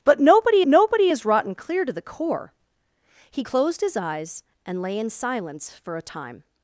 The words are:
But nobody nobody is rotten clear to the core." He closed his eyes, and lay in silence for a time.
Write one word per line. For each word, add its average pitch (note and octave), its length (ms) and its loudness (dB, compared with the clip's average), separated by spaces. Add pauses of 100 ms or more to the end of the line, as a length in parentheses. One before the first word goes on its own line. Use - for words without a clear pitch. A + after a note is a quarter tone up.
But C#4+ 160 4
nobody G4 460 6
nobody F#4+ 460 4
is C#4 160 -2
rotten G#3+ 300 0
clear F4+ 300 -6
to B3+ 80 -6
the D#3 80 -10
core." - 520 -8 (760)
He B3+ 160 -8
closed C#4 380 -2
his G4+ 160 -2
eyes, D#3+ 480 -6 (200)
and F3+ 160 -6
lay F#3+ 160 -6
in A3 140 -4
silence G3 600 -8
for - 260 -12
a E3 60 -10
time. A#2+ 420 -14 (200)